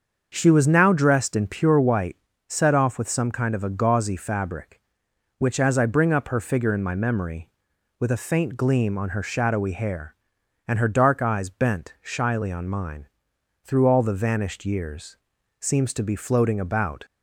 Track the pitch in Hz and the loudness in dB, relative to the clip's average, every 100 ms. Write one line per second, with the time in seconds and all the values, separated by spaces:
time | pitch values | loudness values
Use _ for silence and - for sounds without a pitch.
0 | _ _ _ - 170 156 139 170 190 170 | _ _ _ 2 6 6 6 6 6 4
1 | 143 139 - 107 101 - 160 151 123 110 | 4 4 2 -2 -4 0 2 4 4 2
2 | 90 - _ _ _ - 156 143 131 - | -2 -8 _ _ _ 0 2 4 2 -2
3 | 117 - 120 113 113 107 98 95 113 117 | -6 -2 -2 -2 -2 -2 -4 0 2 2
4 | 104 92 - 104 92 82 - _ _ _ | 0 -6 -4 -4 -4 -8 -12 _ _ _
5 | _ _ _ _ 131 - 135 131 117 143 | _ _ _ _ -2 0 0 2 2 2
6 | 165 147 - 120 - 135 117 104 95 92 | 2 0 0 -6 -2 -2 0 0 -2 -2
7 | 117 113 87 80 80 _ _ _ _ _ | -2 -2 -4 -8 -14 _ _ _ _ _
8 | 120 120 - 165 151 123 131 135 110 98 | -4 -2 -2 -2 -2 -2 0 2 0 -2
9 | 98 101 92 - 117 107 98 90 110 87 | -4 -6 -6 -2 0 0 -2 -4 -6 -6
10 | 76 _ _ _ _ _ - 113 113 113 | -10 _ _ _ _ _ -4 -2 0 4
11 | 131 139 117 104 92 _ 127 92 - - | 4 2 -2 -2 -6 _ -2 -2 -8 -20
12 | - - 120 113 104 87 90 98 87 73 | -12 -4 -2 -2 -4 -6 -6 -6 -6 -10
13 | 73 _ _ _ _ _ - 135 127 127 | -16 _ _ _ _ _ -2 2 4 4
14 | 110 98 113 113 98 - 98 101 80 76 | 2 -2 -2 -2 -4 -6 -4 -4 -4 -10
15 | - _ _ _ _ _ - 139 131 - | -16 _ _ _ _ _ -2 0 0 -2
16 | 107 101 - 123 117 107 90 110 95 71 | -4 -4 0 2 2 0 -2 -2 -2 -6
17 | - _ | -18 _